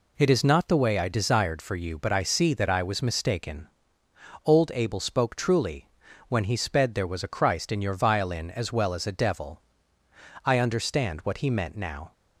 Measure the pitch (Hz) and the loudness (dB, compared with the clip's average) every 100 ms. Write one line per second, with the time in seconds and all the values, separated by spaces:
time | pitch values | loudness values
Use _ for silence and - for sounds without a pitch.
0 | _ - 139 123 143 156 - 160 120 101 | _ 0 4 6 6 4 4 2 4 2
1 | 90 107 - 117 92 80 - 92 85 78 | 0 -2 2 2 2 -2 -6 -6 -4 -4
2 | - 98 92 - 170 139 98 92 90 101 | 0 0 0 0 2 2 0 0 0 -2
3 | 123 - - 92 - 76 78 _ _ _ | -2 -2 -2 -2 -6 -12 -14 _ _ _
4 | _ _ - - - 160 160 127 113 98 | _ _ -20 -6 4 6 4 -2 -2 -2
5 | - 127 120 - - 180 98 73 _ _ | -2 0 -2 -2 2 2 0 -8 _ _
6 | - - - 120 101 120 - 143 131 107 | -20 -20 -4 -2 0 -2 0 2 2 0
7 | 92 90 101 - 139 85 - 104 98 95 | -4 -4 -8 0 0 0 -4 -4 -2 0
8 | 117 107 92 85 82 98 117 117 101 87 | 2 2 0 -4 -8 -6 -4 -2 -2 -2
9 | 107 95 113 90 73 85 _ _ _ _ | -6 -2 -2 -2 -8 -12 _ _ _ _
10 | _ - - - - 127 120 113 - 151 | _ -20 -20 -6 0 2 2 0 -2 -2
11 | 113 82 - - 143 113 85 107 90 73 | -2 -4 -6 -4 -2 -2 -4 -6 -8 -8
12 | 82 _ _ _ | -14 _ _ _